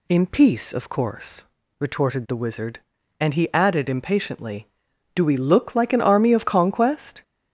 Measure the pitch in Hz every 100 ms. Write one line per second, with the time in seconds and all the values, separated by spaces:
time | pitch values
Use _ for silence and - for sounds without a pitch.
0 | _ 175 180 - 285 113 - - - -
1 | 117 - - - - _ _ _ 143 -
2 | 135 135 117 120 117 - 113 113 _ _
3 | _ _ 156 147 165 156 196 175 135 131
4 | - 202 - - 113 104 - _ _ _
5 | _ - 156 135 131 185 - 240 233 214
6 | - 202 233 226 - 190 175 - 240 302
7 | - - _ _ _